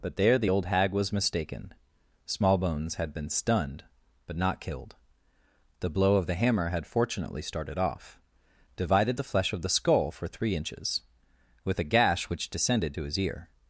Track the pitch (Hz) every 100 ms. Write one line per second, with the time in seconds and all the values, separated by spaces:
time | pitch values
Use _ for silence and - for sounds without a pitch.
0 | 92 - 104 127 107 98 90 92 95 98
1 | 98 101 - 85 78 62 - - _ _
2 | _ _ - - 95 95 90 76 80 85
3 | 82 76 76 - - 113 71 71 - _
4 | _ _ - 80 92 - - 67 65 -
5 | _ _ _ _ _ _ _ _ 90 85
6 | 98 101 87 87 120 110 85 87 - 117
7 | 117 - 80 57 - 80 76 85 90 -
8 | - - _ _ _ _ _ - 85 95
9 | 107 123 - 95 92 92 87 - - 139
10 | 76 - 82 - 117 85 76 - - -
11 | _ _ _ _ _ _ 95 92 76 113
12 | 110 95 - 90 - - - 120 80 76
13 | 73 71 95 50 85 _